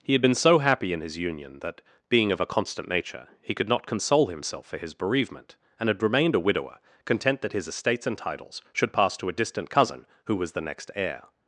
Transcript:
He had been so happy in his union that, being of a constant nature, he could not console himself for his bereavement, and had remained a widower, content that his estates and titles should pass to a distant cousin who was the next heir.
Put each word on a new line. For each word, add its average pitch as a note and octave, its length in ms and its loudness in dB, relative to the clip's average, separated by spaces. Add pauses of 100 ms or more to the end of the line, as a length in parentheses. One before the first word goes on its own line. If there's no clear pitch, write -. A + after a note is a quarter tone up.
He C3+ 100 0
had B2 100 4
been B2+ 140 6
so E3 240 6
happy C3 340 2
in E2 80 -2
his D#2+ 160 -8
union D2 420 -6
that, E2 220 -10 (280)
being A2 220 4
of F2+ 100 0
a F2 60 2
constant F2 420 -2
nature, E2 380 -4 (140)
he G#2+ 140 -6
could G2+ 140 -2
not A#2+ 180 0
console C#3 400 2
himself D2+ 400 -10
for - 100 -10
his D#2 180 -10
bereavement, F#2+ 640 -4 (220)
and A2+ 100 0
had G#2 140 0
remained C3+ 320 2
a F#2 60 2
widower, E2 380 -2 (260)
content C3+ 360 0
that G2+ 120 -6
his F#2 140 -4
estates A#2+ 400 -4
and A2 100 -2
titles - 440 -10 (120)
should - 200 -2
pass G2 240 2
to F#2 120 -4
a F2+ 40 -4
distant A2 360 -4
cousin A2+ 360 2 (200)
who A2 100 0
was F2 180 -4
the E2+ 80 -4
next D#2 340 -10
heir. F2+ 340 -6 (180)